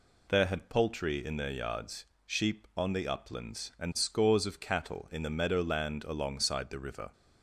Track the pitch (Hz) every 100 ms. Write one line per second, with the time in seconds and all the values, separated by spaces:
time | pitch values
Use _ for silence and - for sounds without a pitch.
0 | _ _ - 98 92 92 - 117 113 -
1 | 85 73 73 76 69 65 58 57 57 -
2 | - _ - - 110 107 - - 92 95
3 | 69 67 - 62 57 - - - 85 -
4 | - - 110 107 98 - - 90 - -
5 | - 78 78 78 87 92 85 78 76 73
6 | 76 76 69 67 - 69 65 69 67 62
7 | 50 _ _ _